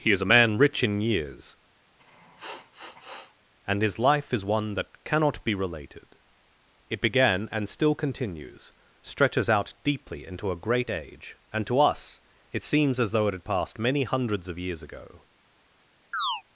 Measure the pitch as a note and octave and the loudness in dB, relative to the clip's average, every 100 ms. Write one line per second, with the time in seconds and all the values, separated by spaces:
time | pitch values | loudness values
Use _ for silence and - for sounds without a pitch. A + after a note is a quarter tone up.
0 | A2 F#2+ F#2+ A#2+ A#2 G#2+ C#3+ - A2 G#2 | 4 2 6 6 6 6 4 4 0 2
1 | A2 G2 D2 B1 - - _ _ - _ | 2 0 -2 -10 -16 -18 _ _ -20 _
2 | - - - - - - - - - - | -20 -20 -20 -16 -12 -12 -16 -16 -16 -16
3 | - - - _ _ _ - G2+ G#2+ G#2 | -16 -16 -16 _ _ _ -4 0 0 2
4 | B2+ D3 - A#2 G2 G#2+ G#2+ F#2+ - - | 2 2 0 -4 0 0 0 -4 -6 -10
5 | - D#3 D3+ - - G2 F#2 E2 C#2 - | -2 2 2 0 -4 -2 -2 -6 -12 -18
6 | - - _ _ _ _ _ _ _ A2 | -20 -20 _ _ _ _ _ _ _ -2
7 | A2+ B2 B2+ F#2+ A2 A2 G#2 - D3+ D3+ | 2 4 4 2 -2 -4 -4 0 0 2
8 | C#3+ C3 A#2 E2 C2 - - _ _ _ | -2 -4 -6 -6 -12 -16 -20 _ _ _
9 | - - C3+ - A2 G#2+ G2 - D3 C#3+ | -16 2 2 4 2 2 0 -4 -4 -4
10 | - D#2+ D2+ F#2 G2+ F2 G#2 B2 B2 F#2 | -6 -12 -10 -6 -4 -4 0 0 0 -6
11 | C2+ D2 - - _ A2 G#2 B2 C#3+ - | -8 -16 -20 -20 _ -6 0 4 4 2
12 | - - _ _ _ A2 - D3+ D3 B2 | -8 -12 _ _ _ -6 0 2 2 2
13 | A2 G#2+ G#2+ F#2 - F#2+ E2+ - A#2 C#3+ | 0 2 0 -2 -2 -2 -2 -2 0 0
14 | B2 C3 B2 G#2 F2+ E2+ F2+ E2 D2+ C#2 | 0 0 0 -2 -4 -6 -6 -6 -10 -14
15 | - - _ _ _ _ _ _ _ _ | -16 -20 _ _ _ _ _ _ _ _
16 | _ C6+ - A5 _ | _ -4 -4 -4 _